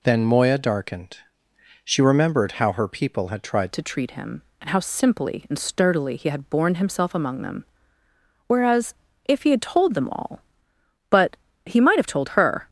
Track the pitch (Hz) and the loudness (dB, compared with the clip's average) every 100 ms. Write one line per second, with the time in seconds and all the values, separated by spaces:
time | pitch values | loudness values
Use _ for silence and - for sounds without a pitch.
0 | - 117 113 120 127 135 131 101 - 90 | 2 2 4 4 4 2 -2 -4 -6 -12
1 | 87 - _ _ _ _ _ _ - - | -14 -20 _ _ _ _ _ _ -4 2
2 | 135 139 160 143 101 - 110 104 101 - | 4 4 2 2 -2 0 0 0 -6 -4
3 | 135 - 92 104 - 107 92 - - - | -4 -4 -6 -8 -4 -2 -2 -6 -8 -6
4 | 123 - - - _ _ - 190 - - | -8 -10 -12 -14 _ _ -4 -2 -2 0
5 | 262 - 135 - - 151 - - 180 165 | 0 2 -4 -6 -8 -8 -6 0 2 2
6 | 139 123 156 143 139 147 165 175 196 - | -4 -4 -6 -6 -4 0 0 0 -2 -2
7 | 175 175 139 131 95 95 - _ _ _ | -2 -2 -6 -6 -10 -12 -14 _ _ _
8 | _ _ _ _ _ 247 247 240 233 - | _ _ _ _ _ 0 2 2 -2 -12
9 | _ _ - 277 302 262 - 339 370 180 | _ _ -2 0 2 2 2 0 2 0
10 | 131 - - - _ _ _ _ _ _ | -4 -6 -10 -14 _ _ _ _ _ _
11 | _ 196 180 - _ _ - 240 269 415 | _ 4 4 -2 _ _ -2 2 4 4
12 | - - 135 - 160 - - | 0 -4 0 2 2 0 -8